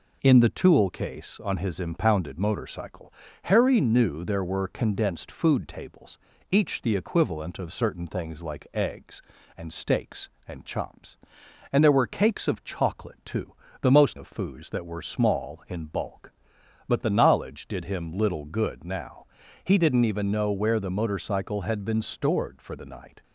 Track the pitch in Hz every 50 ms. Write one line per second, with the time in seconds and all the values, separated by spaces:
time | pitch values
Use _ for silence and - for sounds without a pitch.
0 | _ _ _ _ - 135 131 123 117 110 _ - - 185 165 123 101 92 - -
1 | 101 80 131 - - - - - 107 101 98 82 90 95 82 - 90 82 82 -
2 | - 113 107 95 85 73 67 78 98 104 107 78 65 - - - - - - -
3 | - - _ - - - - _ - - 190 226 254 262 269 220 147 113 113 123
4 | 120 90 73 80 87 87 101 98 95 90 95 95 95 - _ - 120 110 101 101
5 | 110 98 87 - - - - - - 165 147 113 78 - - - 71 - - -
6 | - - - _ _ _ _ _ _ _ - 214 202 - - - - 117 107 95
7 | - - - 170 156 101 85 78 78 95 - - 92 82 - - 117 107 80 87
8 | 85 82 - 92 85 80 80 78 82 78 73 71 - - - 107 101 82 - -
9 | - - - - _ _ - _ _ _ _ - 82 82 - - - - 131 95
10 | - _ - - - - _ _ _ - 78 - - - - 107 82 - _ _
11 | - - - _ - _ _ - - - - - - - - 139 156 151 143 135
12 | 123 - - - 202 226 202 - - - 123 - _ - - - 139 113 - -
13 | - - - _ _ - - 110 - - - _ _ - - - - 131 135 147
14 | 147 - - - - - - - 98 82 65 67 - - - 95 87 85 82 85
15 | - - - - 120 110 92 71 65 67 78 - - _ 90 85 80 78 - 87
16 | 73 - - _ - - _ _ _ _ _ _ _ _ _ _ _ - 123 120
17 | - 110 101 107 127 160 135 85 67 67 73 - - _ 107 92 - 85 98 90
18 | 85 82 80 98 107 101 90 78 73 76 82 107 110 85 64 64 - 90 95 90
19 | - - - - - _ _ _ - - - - _ - 196 196 165 156 127 123
20 | 120 110 98 104 101 101 104 107 107 104 101 95 104 110 117 110 98 92 90 101
21 | 113 107 101 92 - - 104 98 95 - 107 104 87 104 113 104 98 110 110 110
22 | 107 - - - - 143 190 160 87 64 - _ - - 78 67 69 67 65 62
23 | - - _ - _ _